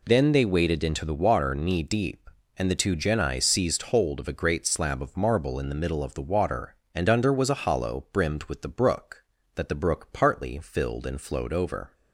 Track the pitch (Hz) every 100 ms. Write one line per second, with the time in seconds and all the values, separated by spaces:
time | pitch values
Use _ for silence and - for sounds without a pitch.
0 | - 120 147 143 113 90 85 82 80 78
1 | 80 73 98 104 67 69 85 90 69 107
2 | 90 - - - _ - 95 90 101 82
3 | 98 113 73 64 - - 87 - - 120
4 | 85 69 - 71 85 82 - - 80 65
5 | 69 95 107 110 69 65 69 73 82 78
6 | 67 - 69 104 92 62 - _ _ -
7 | 90 117 131 131 131 139 - 69 58 64
8 | - 101 80 76 - 73 - - 120 -
9 | _ - _ _ _ - - 76 85 78
10 | - - 143 - 64 69 - - 62 58
11 | 65 67 - 67 60 82 90 50 50 _
12 | _